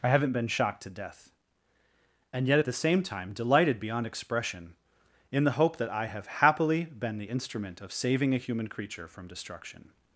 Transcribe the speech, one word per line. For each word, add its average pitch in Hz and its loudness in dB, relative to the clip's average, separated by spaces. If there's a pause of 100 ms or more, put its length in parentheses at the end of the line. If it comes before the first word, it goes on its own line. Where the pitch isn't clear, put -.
I 127 4
haven't 139 4
been 120 0
shocked 107 0
to - -12
death; 92 -12 (1040)
and 127 0
yet 143 6
at 156 4
the 123 0
same 175 2
time 95 -8
delighted 123 4
beyond 113 -2
expression, 90 -6 (560)
in 139 2
the 147 4
hope 160 2
that 104 -2
I 107 -4
have 101 -10
happily 156 4
been 113 -6
the 104 -6
instrument 104 -6
of 98 -12
saving 131 2
a 127 0
human 113 -4
creature 98 -10
from 90 -14
destruction. 85 -14 (260)